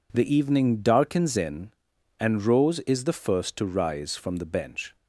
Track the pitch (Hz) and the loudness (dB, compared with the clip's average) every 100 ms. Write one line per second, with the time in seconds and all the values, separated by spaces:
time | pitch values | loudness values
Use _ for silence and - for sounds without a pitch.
0 | _ 110 117 147 139 139 131 110 110 117 | _ -2 2 2 2 2 2 2 4 4
1 | 147 175 165 117 78 73 101 _ _ _ | 4 0 0 0 -4 -8 -14 _ _ _
2 | _ _ 113 110 104 123 151 165 - 131 | _ _ 0 0 2 4 4 0 -2 -2
3 | 135 - - 92 90 - 101 92 82 73 | -2 -4 0 0 -2 -4 -2 0 -2 -4
4 | 76 - 98 87 82 90 67 - - _ | -8 -8 -6 -6 -4 -6 -6 -12 -14 _